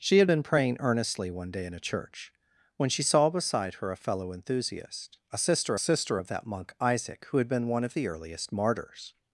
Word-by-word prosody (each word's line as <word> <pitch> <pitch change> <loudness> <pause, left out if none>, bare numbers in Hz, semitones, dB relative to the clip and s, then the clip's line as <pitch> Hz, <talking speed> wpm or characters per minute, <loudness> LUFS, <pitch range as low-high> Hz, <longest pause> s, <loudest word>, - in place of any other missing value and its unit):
She 195 - +7
had 200 -1 +9
been 165 -5 +4
praying 140 -5 +3
earnestly 115 -7 0
one 90 0 -8
day 95 -1 -6
in 90 - -9
a 85 - -12
church, - - -6 0.4
when 140 -2 +1
she 140 +4 +1
saw 150 +1 +7
beside 160 - -1
her 95 - -5
a 95 - -5
fellow 95 -1 -4
enthusiast, 120 +8 -5 0.2
a - - -6
sister - - +3
sister - - +2
of - - -4
that - - -6
monk 95 -4 -9
Isaac 120 -1 0
who - - -4
had 125 -3 +3
been 120 -2 0
one 120 0 0
of 120 - -4
the - - -2
earliest 80 0 -7
"martyrs." 105 +2 -3
120 Hz, 210 wpm, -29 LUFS, 95-135 Hz, 0.4 s, had